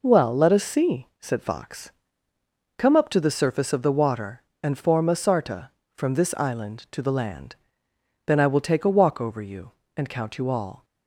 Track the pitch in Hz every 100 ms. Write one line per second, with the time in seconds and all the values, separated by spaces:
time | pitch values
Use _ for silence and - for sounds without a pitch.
0 | 262 220 120 127 165 202 - 294 339 139
1 | - _ - 123 - 76 - - - _
2 | _ _ _ _ _ _ _ - 254 302
3 | 302 190 151 - 135 - 135 135 143 139
4 | 147 117 101 120 _ _ 151 135 - 160
5 | 165 170 - 175 - 92 - _ _ -
6 | 135 135 175 - 139 117 104 113 - -
7 | 131 135 113 76 69 - _ _ _ _
8 | _ _ - 147 143 139 151 160 202 196
9 | 175 - 117 110 101 98 127 _ _ -
10 | 135 127 110 - 127 123 98 - _ _